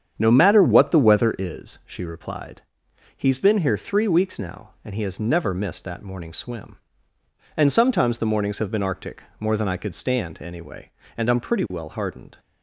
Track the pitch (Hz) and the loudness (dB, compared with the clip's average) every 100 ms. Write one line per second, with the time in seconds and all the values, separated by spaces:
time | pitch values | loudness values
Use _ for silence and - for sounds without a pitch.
0 | _ - 113 123 185 214 156 110 147 165 | _ 0 4 6 6 6 6 6 6 4
1 | 110 107 113 - 92 76 - - _ - | 6 4 2 0 -6 -6 -12 -18 _ -10
2 | 87 80 - - - - _ _ _ _ | -8 -8 -10 -10 -12 -16 _ _ _ _
3 | _ _ 139 131 196 214 151 104 - 202 | _ _ -2 2 2 2 0 -2 0 0
4 | 220 165 196 - 87 - - _ - 101 | 2 2 0 -4 -8 -10 -18 _ -10 -4
5 | 101 92 107 165 131 90 98 - - 87 | -4 -2 0 0 0 -2 -4 -6 -10 -10
6 | 95 95 82 - - 117 - - _ _ | -10 -10 -10 -10 -10 -10 -12 -20 _ _
7 | _ _ _ _ _ - 143 226 254 214 | _ _ _ _ _ 0 2 4 2 2
8 | 123 117 110 107 101 101 101 104 98 92 | 0 0 0 0 -2 -2 -4 -2 -2 -4
9 | 95 - - _ 107 107 104 90 101 - | -8 -14 -20 _ -2 0 0 -2 -4 -6
10 | - 127 87 82 87 87 80 - - _ | -2 -2 -4 -8 -10 -10 -12 -14 -16 _
11 | - - 117 123 - 233 127 87 76 - | -18 -4 0 0 0 -2 -2 -4 -6 -4
12 | 98 65 50 - _ _ | -6 -6 -20 -20 _ _